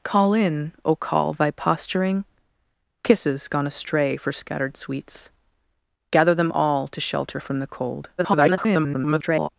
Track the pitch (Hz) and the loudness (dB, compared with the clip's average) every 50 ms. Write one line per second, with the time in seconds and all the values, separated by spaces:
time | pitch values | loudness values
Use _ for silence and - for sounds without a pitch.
0 | _ - - 202 196 196 208 220 208 180 151 151 147 160 - _ _ - 160 _ | _ 2 2 4 4 4 4 2 2 2 0 -2 -4 -6 -10 _ _ 0 0 _
1 | - - - 156 151 151 156 - 156 147 - - - 165 165 - - - - 185 | -2 0 0 0 0 0 0 0 0 -2 0 -2 0 0 0 0 -4 -4 -2 -2
2 | 185 190 190 196 196 _ _ _ _ _ _ _ _ _ _ _ _ _ _ _ | 0 0 0 -2 -4 _ _ _ _ _ _ _ _ _ _ _ _ _ _ _
3 | - - 226 - - 147 135 143 - - - 147 143 143 - - - - - 151 | 4 4 4 4 4 -4 -4 -4 -6 -4 -2 -2 -2 -2 -6 -8 -6 -2 0 0
4 | 143 139 131 123 - 139 131 - - - 147 147 135 135 135 - - - 139 131 | 2 0 -2 -4 -4 -6 -6 -6 -8 -8 -6 -4 -4 -6 -6 -10 -8 -8 -8 -8
5 | - - - - - - _ _ _ _ _ _ _ _ _ _ _ _ _ _ | -8 -12 -18 -18 -18 -20 _ _ _ _ _ _ _ _ _ _ _ _ _ _
6 | _ _ - 156 160 175 170 165 170 165 - 151 151 151 147 139 135 147 - - | _ _ 4 6 6 6 4 4 2 0 2 0 0 2 0 0 -2 -4 -6 -8
7 | - - - 143 139 - - 143 - - 139 135 135 - - - 131 123 127 143 | -6 -4 -2 -4 -4 -4 -8 -12 -6 -4 -4 -4 -4 -6 -6 -6 -6 -6 -6 -8
8 | - - _ - 175 - 190 147 143 165 180 180 - 220 196 160 156 143 143 135 | -12 -12 _ -6 0 0 4 4 4 4 4 2 2 2 2 2 2 0 -2 -2
9 | 131 147 151 156 - - 165 156 156 73 _ | 0 0 0 0 0 0 0 0 0 -2 _